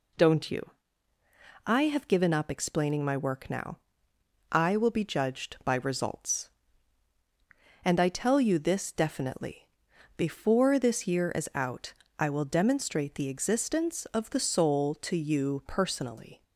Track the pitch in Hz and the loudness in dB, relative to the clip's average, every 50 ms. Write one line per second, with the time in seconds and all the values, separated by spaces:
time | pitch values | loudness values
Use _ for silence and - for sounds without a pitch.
0 | _ _ _ - 175 160 160 151 - - - - - - _ _ _ _ _ _ | _ _ _ 4 6 6 6 4 0 -4 -6 -8 -8 -10 _ _ _ _ _ _
1 | _ _ _ _ _ _ _ _ - - - - _ - 226 262 302 311 285 294 | _ _ _ _ _ _ _ _ -20 -20 -20 -10 _ 0 2 2 2 2 2 -2
2 | - - 202 180 180 175 160 151 156 - - - - - - 165 151 147 151 147 | 2 2 2 4 4 4 2 0 -2 -4 -6 -6 -6 -4 -2 0 0 0 0 0
3 | 143 143 139 135 139 135 135 131 - - 131 - - - - _ _ _ _ _ | 0 -2 -2 -2 -2 -2 -4 -4 -8 -10 -8 -8 -8 -10 -12 _ _ _ _ _
4 | _ _ _ _ _ _ _ _ _ _ - 160 165 175 202 214 226 233 220 220 | _ _ _ _ _ _ _ _ _ _ 2 2 2 2 2 2 2 2 2 0
5 | 202 - - 156 135 131 131 - - - - - - 139 131 127 120 135 131 - | -4 0 0 0 0 0 -2 -6 -12 -12 -14 -6 -2 0 0 0 0 -2 -2 -2
6 | 120 104 - - - - - - - - _ _ _ _ _ _ _ _ _ _ | -4 -4 -4 -8 -4 -4 -4 -4 -4 -12 _ _ _ _ _ _ _ _ _ _
7 | _ _ _ _ _ _ _ _ _ _ - _ _ _ - _ - 185 175 175 | _ _ _ _ _ _ _ _ _ _ -20 _ _ _ -20 _ 0 2 2 4
8 | 175 185 - - - 247 269 285 262 214 185 156 151 170 185 196 - - - - | 2 2 0 0 2 4 4 4 4 4 2 2 2 0 0 0 -2 -8 0 0
9 | 160 156 - - 135 131 - - - - - - _ _ _ _ _ _ _ - | 0 0 0 -4 -6 -6 -6 -8 -10 -10 -12 -14 _ _ _ _ _ _ _ -20
10 | - - _ - 175 151 - - - 214 226 240 262 269 277 277 254 240 233 - | -20 -20 _ -4 -4 -4 -4 -4 0 2 4 4 4 4 4 4 2 2 0 0
11 | - 190 175 175 175 175 - - 151 - - 143 131 127 120 - - - - _ | -2 -2 0 0 0 -2 -2 -4 -6 -4 -4 -4 -4 -4 -6 -10 -14 -16 -16 _
12 | - _ _ - 156 147 143 147 151 139 - 165 190 233 277 277 - - - 160 | -20 _ _ -4 -2 -2 0 -2 -2 0 0 2 2 2 2 0 -2 -4 -2 -2
13 | 143 143 _ - 147 135 135 135 - - 214 226 - - - 320 330 339 - - | -4 -2 _ -6 -6 -6 -4 -4 -2 -2 0 -2 -2 -2 0 0 0 -2 -4 -6
14 | - - - 220 220 - - 262 - - - - 165 151 143 143 143 143 151 - | -12 -4 -4 -4 -4 -2 -4 -4 -2 0 2 2 2 4 2 2 0 -2 -4 -6
15 | - - 185 170 151 147 156 143 139 139 139 139 _ - - - 190 - - - | -6 -4 -4 -2 0 0 0 0 0 0 -2 -4 _ -6 -2 0 0 0 -2 -6
16 | 143 120 113 117 - - - _ _ _ _ | -8 -10 -10 -14 -18 -20 -20 _ _ _ _